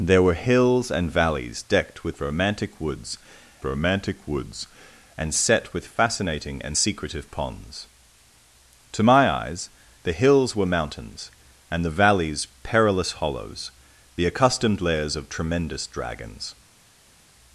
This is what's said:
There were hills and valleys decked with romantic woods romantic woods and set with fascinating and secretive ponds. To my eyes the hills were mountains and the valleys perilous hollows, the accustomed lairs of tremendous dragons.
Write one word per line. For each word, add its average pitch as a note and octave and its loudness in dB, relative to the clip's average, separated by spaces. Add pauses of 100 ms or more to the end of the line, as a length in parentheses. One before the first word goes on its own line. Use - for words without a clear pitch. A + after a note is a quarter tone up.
There F#2 6
were F2+ 6
hills B2 4
and E2 -2
valleys D2+ 0
decked - -2
with E2 -6
romantic F#2 -2
woods C2+ -8 (460)
romantic F2 -2
woods B1 -8 (500)
and D#2 -4
set - 0
with F2 -6
fascinating D#2+ -2
and D2+ -4
secretive - -4
ponds. A1+ -10 (1040)
To G#2+ 0
my B2+ 8
eyes C#2 -4 (320)
the F2 -2
hills C3 4
were F#2+ 2
mountains D2 -4 (400)
and E2+ -2
the D#2+ -2
valleys F2+ 2 (160)
perilous G#2 2
hollows, A#1+ -8 (440)
the F2 0
accustomed A#2 2
lairs D#2 0
of C#2+ -8
tremendous E2 -4
dragons. A1+ -12 (1000)